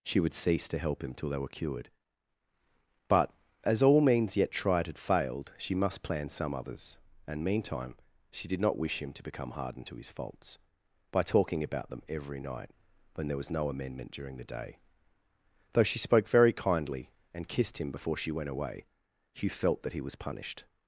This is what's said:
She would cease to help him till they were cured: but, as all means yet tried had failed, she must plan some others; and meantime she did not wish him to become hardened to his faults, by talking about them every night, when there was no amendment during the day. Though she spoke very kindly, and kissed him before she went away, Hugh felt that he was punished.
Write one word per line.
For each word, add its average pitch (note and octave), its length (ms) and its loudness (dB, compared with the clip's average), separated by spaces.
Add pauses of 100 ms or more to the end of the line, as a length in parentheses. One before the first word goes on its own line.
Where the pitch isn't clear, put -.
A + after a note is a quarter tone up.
She - 160 2
would E2 140 2
cease - 360 2
to D#2 100 -2
help D2+ 240 -2
him C2 100 -8
till - 160 -6
they C#2+ 80 -2
were C#2 220 -6
cured: C2+ 300 -4 (1160)
but, F2 220 6 (340)
as A2+ 200 4
all C#3+ 180 8
means A#2 360 4
yet G2 120 4
tried F2 380 2
had D#2+ 100 -10
failed, C#2+ 600 0
she - 180 -4
must F#2+ 260 0
plan D2 280 -4
some C#2+ 260 -4
others; - 420 -10 (300)
and D2+ 160 -6
meantime E2 520 -2 (360)
she - 160 -8
did F2+ 120 -2
not G#2 200 2
wish D#2+ 200 -2
him C#2 140 -8
to - 80 -14
become C#2 300 -8
hardened B1+ 340 -6
to - 140 -10
his A#1 140 -8
faults, - 460 -10 (540)
by F#2 120 4
talking F2 420 4
about C#2+ 240 -6
them - 180 -10
every C#2+ 320 -6
night, B1+ 320 -8 (440)
when D#2 120 -4
there C#2+ 120 -2
was C#2 120 -6
no D2+ 180 0
amendment C2 440 -8
during C2+ 240 -10
the A#1 180 -10
day. A1+ 240 -10 (920)
Though A#2 100 6
she - 160 2
spoke A2+ 300 4
very A#2+ 240 8
kindly, D2 580 -2 (240)
and E2+ 200 -8
kissed - 260 0
him C#2+ 100 -2
before D2+ 240 -4
she - 160 -4
went D2+ 180 -4
away, C2 360 -6 (480)
Hugh - 160 -2
felt - 340 2
that D2 120 -6
he D2+ 60 -4
was C2+ 140 -8
punished. - 480 -10 (240)